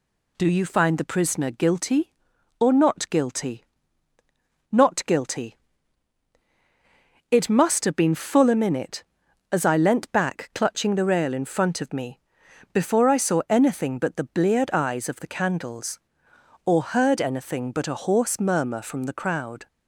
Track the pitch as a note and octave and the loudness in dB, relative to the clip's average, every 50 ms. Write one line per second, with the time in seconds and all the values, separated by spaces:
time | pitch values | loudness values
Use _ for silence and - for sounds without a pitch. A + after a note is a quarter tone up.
0 | _ _ _ _ _ _ _ - F3+ E3+ F3+ F#3 F#3+ E3+ - F#3+ E3+ E3 D#3+ - | _ _ _ _ _ _ _ -2 0 0 2 0 -2 -2 0 2 2 2 2 0
1 | D#3+ - - F3+ F3 - - - C#3 C3 B2 - E3 E3 F3+ F3+ - - B3+ C#4+ | -2 -4 0 -2 0 0 0 -2 -4 -4 -2 0 2 2 2 0 -2 0 0 0
2 | E4 _ _ _ _ _ _ _ _ _ _ _ A#3 B3+ C4 C4+ D#4 D4+ - - | 0 _ _ _ _ _ _ _ _ _ _ _ 2 4 6 6 4 4 2 -2
3 | - _ - D#3+ C#3 B2 - - - C3 A#2 A2+ _ _ _ _ _ _ _ _ | -6 _ -2 -2 -2 -2 -6 -6 -8 -8 -10 -10 _ _ _ _ _ _ _ _
4 | _ _ _ _ _ _ _ _ _ _ _ _ _ _ - A3+ C#4 - - - | _ _ _ _ _ _ _ _ _ _ _ _ _ _ 4 4 4 4 4 -4
5 | - - F3+ D3 B2+ - - D#3 A#2+ A2+ _ _ _ _ _ _ _ _ _ _ | -2 0 0 0 0 -4 -8 -10 -10 -10 _ _ _ _ _ _ _ _ _ _
6 | _ _ _ _ _ _ _ _ _ _ _ _ _ _ _ _ _ _ _ _ | _ _ _ _ _ _ _ _ _ _ _ _ _ _ _ _ _ _ _ _
7 | _ _ _ _ _ _ B3 A#3+ - - G#3+ A#3+ D#4 E4 - - - G3 E3 - | _ _ _ _ _ _ 2 2 2 4 4 4 4 4 2 -2 -2 -2 0 2
8 | E3 D#3+ D#3+ - - - - C#4 C4+ A#3+ A#3 A3 A3 G3+ D3+ C3 B2 - - - | 2 2 2 0 -4 0 4 4 4 6 4 2 0 0 -2 -4 -4 -10 -14 -18
9 | _ _ _ _ _ _ _ _ _ _ - F3+ - F3 D#3+ D#3+ D#3+ F#3+ A#3 A#3+ | _ _ _ _ _ _ _ _ _ _ -4 0 2 2 2 4 4 2 2 0
10 | - _ - G#3+ F3 C3+ - - - - _ - A3 - _ - - G#3 G3+ F#3+ | -2 _ -2 -2 -2 -2 -4 -8 -18 -16 _ -2 -2 -2 _ -2 -2 -2 0 0
11 | F#3+ G3 F#3+ F3 D#3+ C3+ B2+ C3 C3+ - - - F#3+ F3+ E3+ - D3+ - - C3+ | 0 0 0 0 0 -2 -2 -4 -6 -6 -2 -2 -2 -2 -2 -4 -8 -8 -8 -8
12 | B2+ B2 - _ _ _ _ _ _ _ - - - _ _ G3 F3 - A3+ A3 | -8 -10 -14 _ _ _ _ _ _ _ -20 -20 -20 _ _ -4 -2 0 2 2
13 | A#3+ B3+ C#4 C4 - - F3+ E3 - - A3 A#3 C4+ C#4 - - E3+ C3+ C3 B2 | 4 4 2 2 0 0 0 -2 0 2 4 4 4 4 2 -2 -4 -6 -2 -2
14 | - - - - C#3+ - _ F3 E3 G3 A3 A#3+ C4 - - D#3+ C#3+ B2+ B2 B2 | -4 -4 -2 -6 -8 -4 _ 0 0 2 2 0 0 0 0 -2 -2 -2 -4 -6
15 | - - C3 - - - - - F#3 F#3 F#3 E3+ - B2 A#2 A#2 A2+ - - _ | -6 -8 -8 -10 -12 -14 -6 -4 -4 -2 -2 -4 -6 -8 -12 -10 -10 -12 -12 _
16 | _ _ _ _ _ _ _ _ _ _ _ _ _ F#3 F3 E3 D3+ - - A#3+ | _ _ _ _ _ _ _ _ _ _ _ _ _ 2 2 2 0 0 0 2
17 | B3+ C4+ C#4 - - C3+ C3 C3 - - D3+ C3 B2 B2+ A#2+ D3+ D3 D#3+ C3+ - | 2 2 2 0 -2 -4 -4 -6 -6 -6 -8 -6 -6 -4 -4 -4 -4 -4 -8 -6
18 | - F#3 G3 A3+ A#3+ - - - G3+ F#3+ F#3 E3 C3+ B2 A#2 A2+ A2 - - C3+ | -2 0 0 0 0 -2 -4 -4 -2 0 0 0 0 -2 -6 -8 -10 -8 -8 -6
19 | C3 C3 - - - F#3+ E3+ D3+ B2+ A#2 A#2 A#2 - _ _ _ _ | -6 -6 -8 -6 -6 -4 -4 -4 -6 -10 -14 -16 -18 _ _ _ _